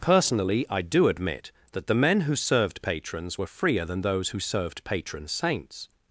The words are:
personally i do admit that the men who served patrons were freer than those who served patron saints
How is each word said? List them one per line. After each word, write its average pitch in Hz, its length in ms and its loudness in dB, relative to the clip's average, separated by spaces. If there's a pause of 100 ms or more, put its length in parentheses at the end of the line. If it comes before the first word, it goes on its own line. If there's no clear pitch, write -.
personally 123 680 4
i 95 120 0
do 131 260 4
admit 85 440 -2 (220)
that - 140 -8
the 107 80 2
men 160 260 4
who 151 140 0
served 113 460 0
patrons 85 580 -6
were 98 80 -2
freer 101 420 0
than 90 180 -4
those 95 260 0
who 104 100 -6
served - 460 -4
patron 78 420 -6
saints - 640 -4 (220)